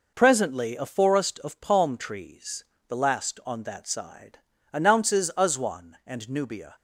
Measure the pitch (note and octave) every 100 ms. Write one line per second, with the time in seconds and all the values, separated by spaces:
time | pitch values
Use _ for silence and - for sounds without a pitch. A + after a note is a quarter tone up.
0 | _ - B3+ A#3 F3+ B2+ A#2 A#2+ C#3+ -
1 | G3 G3 F#3 - D3 - - G3+ D#3+ A#2+
2 | - G#2 D#2+ D2+ - - _ _ _ A#2+
3 | C#3 A#2+ - - - A#2 A2 G2 - -
4 | E2+ D#2+ G#2 _ _ _ _ D3+ F3+ A3+
5 | G#3+ G3+ E3+ - F#3+ C3 A#2 E2+ E2+ -
6 | - B2+ A2 C#3 B2+ G#2+ D2 -